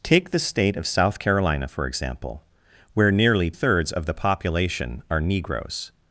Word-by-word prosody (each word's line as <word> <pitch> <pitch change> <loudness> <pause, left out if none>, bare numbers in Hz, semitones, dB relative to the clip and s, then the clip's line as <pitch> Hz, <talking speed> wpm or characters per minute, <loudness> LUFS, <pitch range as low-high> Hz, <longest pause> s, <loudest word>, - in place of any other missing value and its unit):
Take 180 +3 +4
the 175 - +1
State 100 -11 +1
of 85 - -4
South 95 +2 +2
Carolina, 95 -9 +1
for 65 - -5
example, 65 +4 -7 0.5
where 105 -2 +5
nearly 100 -5 +4
thirds 85 -2 +1
of 85 -3 -5
the 85 - -2
population 85 -7 -2
are 80 -1 +1
Negroes. 90 +1 -4
90 Hz, 155 wpm, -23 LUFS, 80-100 Hz, 0.5 s, where